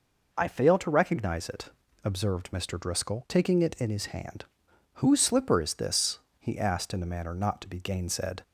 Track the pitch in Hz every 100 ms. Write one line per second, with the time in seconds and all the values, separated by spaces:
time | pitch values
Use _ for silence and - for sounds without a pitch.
0 | _ _ _ - 170 - 139 185 - 147
1 | 180 151 98 82 - - - _ _ _
2 | 110 92 104 90 - 95 - 90 90 85
3 | - 107 - 180 180 180 165 - 113 104
4 | - 87 - - - _ _ _ _ -
5 | 254 285 - 254 262 101 78 - - -
6 | - - _ _ - 110 107 90 - 101
7 | 85 87 82 87 104 - 95 90 95 92
8 | 87 - 92 92 -